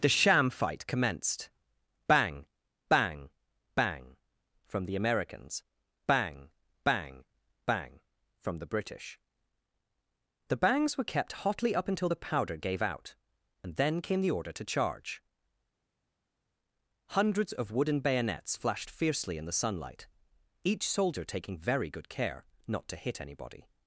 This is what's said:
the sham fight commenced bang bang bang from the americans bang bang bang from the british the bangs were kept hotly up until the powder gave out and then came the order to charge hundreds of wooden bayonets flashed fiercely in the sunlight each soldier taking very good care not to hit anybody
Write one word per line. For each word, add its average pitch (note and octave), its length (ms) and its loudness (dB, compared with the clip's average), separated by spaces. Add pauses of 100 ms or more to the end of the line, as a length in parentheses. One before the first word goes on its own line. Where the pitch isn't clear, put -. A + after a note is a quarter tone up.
the C#3+ 80 6
sham D3+ 400 6
fight - 380 -2
commenced - 640 -2 (560)
bang F#2 400 4 (420)
bang E2 400 2 (460)
bang C#2 400 -2 (480)
from F#2+ 220 -2
the F#2+ 100 -2
americans G2 680 -2 (460)
bang D#2+ 420 0 (340)
bang D2+ 400 0 (440)
bang D#2 320 -2 (400)
from F2 180 -4
the D#2+ 80 -8
british - 540 -6 (1300)
the - 100 0
bangs C#4 400 2
were - 160 -4
kept - 300 -4
hotly G#3+ 320 0
up F#3 120 0
until F#3 220 0
the E3+ 160 -2
powder F#2+ 340 0
gave F#2+ 240 -2
out F#2+ 360 -4 (480)
and E2 100 -6
then D#3 260 2
came F#3+ 200 0
the F#3 100 2
order E2 220 -2
to - 200 -8
charge - 480 -2 (1900)
hundreds G#3 420 2
of A2 180 -4
wooden C#3+ 300 2
bayonets B2 560 0
flashed - 340 -2
fiercely C#3 460 -2
in D#2 80 -6
the E2+ 140 -2
sunlight D#2+ 500 -4 (560)
each G3+ 240 0
soldier F3+ 340 2
taking F#2 340 -6
very G2 320 0
good D#2 200 -10
care D#2 360 -4 (220)
not G#2+ 220 -2
to F#2 80 -8
hit - 240 -6
anybody C#2 480 -12 (180)